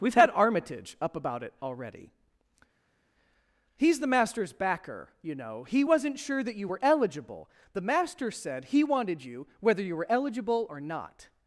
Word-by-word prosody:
We've 240 +3 +1
had 345 -2 +10
Armitage 205 -4 +1
up 165 +2 -4
about 120 -6 -5
it - - -11
already. 125 -4 -10 1.6
He's 315 +1 +4
the 295 - -2
Master's 235 -6 +2
backer, 190 -1 -4
you 155 -3 -8
know. 110 -2 -11
He 265 - +2
wasn't 295 -2 +2
sure 275 -2 -2
that 245 0 -5
you 200 -2 -7
were 190 0 -6
eligible. 215 - +1 0.2
The 195 - -4
Master 315 - 0
said 130 -8 -8
he 290 +2 +4
wanted 235 - -1
you 125 +3 -13
whether 210 -2 +3
you 175 -4 -5
were 170 - -4
eligible 235 -2 0
or 145 -1 -12
not. 155 +2 -10
215 Hz, 170 wpm, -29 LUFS, -, 1.6 s, had